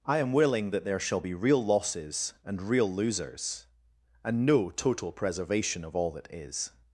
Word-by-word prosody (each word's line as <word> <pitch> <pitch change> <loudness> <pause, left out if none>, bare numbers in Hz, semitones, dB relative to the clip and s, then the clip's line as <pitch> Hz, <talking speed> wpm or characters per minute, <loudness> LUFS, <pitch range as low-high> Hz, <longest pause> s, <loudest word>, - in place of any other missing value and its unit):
I 140 +3 +2
am 135 -4 0
willing 130 -9 +4
that - - -1
there 95 -1 -1
shall - - -1
be 90 -1 -6
real 125 +7 +4
losses 105 -8 0
and 100 -2 -6
real 115 0 +3
losers, 95 - -3 0.6
and 115 +2 +1
no 145 -12 +5
total - - -1
preservation 105 -4 -1
of 80 - -12
all 85 -1 0
that - - -14
is. - - -5
105 Hz, 175 wpm, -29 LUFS, 90-125 Hz, 0.6 s, no